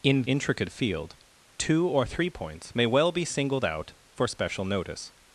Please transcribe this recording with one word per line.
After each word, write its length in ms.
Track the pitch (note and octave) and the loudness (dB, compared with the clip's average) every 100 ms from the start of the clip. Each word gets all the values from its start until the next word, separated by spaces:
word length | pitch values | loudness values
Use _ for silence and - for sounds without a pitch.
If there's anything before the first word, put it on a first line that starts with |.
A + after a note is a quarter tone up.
In 200 | C3+ C3+ B2 | 6 4 2
intricate 460 | C3+ - - F#2 | 0 0 -2 -2
field, 440 | - B2 E2 D#2 - - _ _ - | -2 -2 -2 -6 -14 -20 _ _ -6
two 280 | - D#3 F3 | 0 2 4
or 200 | C3+ | 2
three 240 | A#2+ - F3 | 0 -2 -4
points 440 | - D#2+ D#2+ - | -4 -10 -10 -6
may 120 | A#2+ | 0
well 260 | A#2+ C3 E3+ | 4 4 4
be 140 | F3 | 0
singled 400 | E3+ - C#3 C3+ | -2 -2 0 0
out 260 | F2+ D#2 - - _ | 0 -2 -8 -16 _
for 140 | - B2 | -2 -2
special 340 | - F2+ - | 0 -4 -2
notice. 480 | F#2+ G2 E2 D#2+ - - - | -2 -2 -2 -10 -14 -18 -20